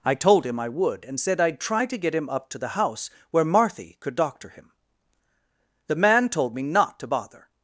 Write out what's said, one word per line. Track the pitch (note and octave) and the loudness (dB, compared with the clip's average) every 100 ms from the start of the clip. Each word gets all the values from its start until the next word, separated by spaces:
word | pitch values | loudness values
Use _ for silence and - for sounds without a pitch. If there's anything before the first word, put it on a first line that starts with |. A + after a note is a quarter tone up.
I | C3 | 0
told | C#3 F#3 G3+ | 2 6 4
him | B2+ A#2 | 4 -6
I | A#2+ | -6
would, | C#3 F3+ G2 | -2 -2 -2
and | B2 C3+ | -8 -6
said | F#3+ F3+ | -2 0
I'd | E3+ D3+ | 0 -2
try | - A3 | -4 -4
to | B3+ - | -4 -4
get | E3+ | -2
him | D#3 C#3 | -4 -4
up | C3+ - | -8 -8
to | B2+ | -10
the | A#2+ | -6
house | F#3+ F#3+ A2 - _ _ | -2 -4 -4 -14 _ _
where | E3 | 0
Marthy | D#3+ G3 A3+ - E2+ _ | 4 2 2 -2 -18 _
could | - | -6
doctor | B2+ D3+ - G3 | -2 -2 -4 -20
him. | - _ _ _ _ _ _ _ _ _ _ _ _ - | -20 _ _ _ _ _ _ _ _ _ _ _ _ -6
The | |
man | D#3 G#3 A3+ B3 | 2 4 4 2
told | E3+ B2 | 0 -2
me | A#2+ | -2
not | C#3 F#3+ - - | 0 2 0 -2
to | B2 | -4
bother. | C3 F#2+ - _ _ | -4 -4 -18 _ _